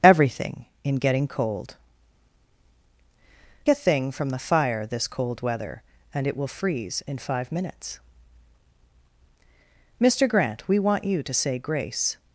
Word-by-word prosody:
Everything 155 -9 +7 0.2
in 140 -1 0
getting 135 +1 +2
cold. 110 -6 -4 1.9
A 290 - +9
thing 145 - +2
from 140 0 -3
the 130 - -3
fire 125 -9 +1
this 120 0 -2
cold 120 -2 -5
weather, 115 -3 -4 0.3
and 140 -1 -1
it 140 - -2
will 140 - -2
freeze 140 - -3
in 140 -2 -6
five 125 +2 -4
minutes. 175 +1 -6 2.0
Mister 255 +2 +5
Grant, 185 - +1
we 195 +2 +4
want 205 0 +2
you 190 -8 -1
to 130 - -7
say 130 0 +2
grace. 150 +2 -1
140 Hz, 130 wpm, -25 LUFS, 125-180 Hz, 2.0 s, A